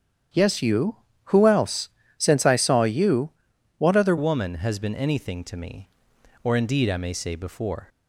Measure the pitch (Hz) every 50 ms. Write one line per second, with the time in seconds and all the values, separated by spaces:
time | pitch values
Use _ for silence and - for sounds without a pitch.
0 | _ _ _ _ _ _ _ 170 196 208 - - 135 117 104 107 147 214 - _
1 | _ _ _ _ _ - - 196 214 220 214 170 110 - - - - - _ _
2 | _ _ _ _ - - 151 131 - 147 127 120 - - 139 120 113 110 107 123
3 | 160 208 147 117 139 156 _ _ _ _ _ _ _ _ _ _ 147 165 190 208
4 | 202 190 175 156 143 160 156 131 101 90 87 80 92 117 110 98 107 104 107 92
5 | 135 151 151 131 - - 90 87 87 - - 87 85 87 - - 95 _ _ _
6 | _ _ _ _ _ - _ _ _ 123 117 120 117 110 135 143 127 101 92 87
7 | 90 87 90 - - 87 85 82 92 87 - - 113 101 85 78 - _ _ _
8 | _